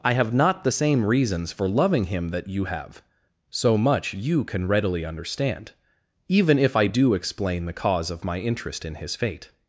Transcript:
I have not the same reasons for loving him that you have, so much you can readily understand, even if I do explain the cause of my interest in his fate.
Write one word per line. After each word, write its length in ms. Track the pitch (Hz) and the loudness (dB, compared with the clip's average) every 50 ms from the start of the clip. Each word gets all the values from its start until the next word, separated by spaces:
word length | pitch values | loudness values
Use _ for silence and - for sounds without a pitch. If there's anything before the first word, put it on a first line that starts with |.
| - | 2
I 100 | 120 120 | 2 2
have 200 | 127 120 110 117 | 2 2 2 2
not 300 | 127 147 180 185 - - | 2 4 2 2 2 -2
the 80 | 131 | -2
same 360 | - - 151 151 147 127 107 | 0 2 2 2 2 2 4
reasons 460 | 101 120 135 135 107 95 85 85 85 | 2 2 2 2 0 0 -2 -4 -6
for 160 | - - 101 | -4 -2 -2
loving 380 | 92 98 123 170 196 185 131 98 | 0 2 2 2 2 2 0 0
him 240 | 82 95 87 85 82 | 0 -2 -4 -2 -2
that 180 | 87 90 - | -4 -6 -6
you 180 | 95 95 98 95 | -4 -4 -4 -4
have, 360 | - 92 78 69 - - - _ _ _ _ _ _ _ _ _ _ | -4 -4 -8 -8 -12 -18 -20 _ _ _ _ _ _ _ _ _ _
so 280 | - - - 120 110 | -8 0 2 4 4
much 360 | 104 110 139 139 104 - - - | 4 4 2 2 0 -2 -6 -8
you 320 | 98 107 147 175 151 107 | -6 -4 0 0 0 -2
can 220 | - - 92 90 | -2 -2 -2 0
readily 360 | 90 101 107 101 95 90 85 80 | 2 2 2 2 0 -2 -2 -4
understand, 720 | 80 82 80 80 - - - 139 135 92 76 110 - _ _ _ _ _ _ _ _ _ _ _ | -6 -8 -8 -10 -10 -4 -2 -2 -2 -2 -6 -10 -18 _ _ _ _ _ _ _ _ _ _ _
even 300 | - 180 202 190 156 147 | 0 2 4 6 6 4
if 180 | 135 139 131 - | 4 4 4 4
I 120 | 110 107 | 4 2
do 300 | 98 95 123 135 131 104 | 4 4 4 4 4 4
explain 500 | 90 - - - - 101 92 90 87 85 | 2 0 -6 -6 -4 -2 -2 -2 -2 -4
the 80 | 85 | -6
cause 380 | 82 - - 107 95 87 82 85 | -8 -2 0 0 0 0 -2 -4
of 140 | 87 82 - | -6 -6 -4
my 140 | 95 87 92 | -4 -4 -4
interest 460 | 92 117 117 - - 73 69 - - | -2 -4 -4 -4 -6 -10 -10 -8 -10
in 100 | 80 78 | -10 -10
his 200 | - 80 76 - | -10 -10 -10 -6
fate. 380 | - 123 107 80 - - - _ _ _ | -4 -4 -4 -4 -8 -16 -20 _ _ _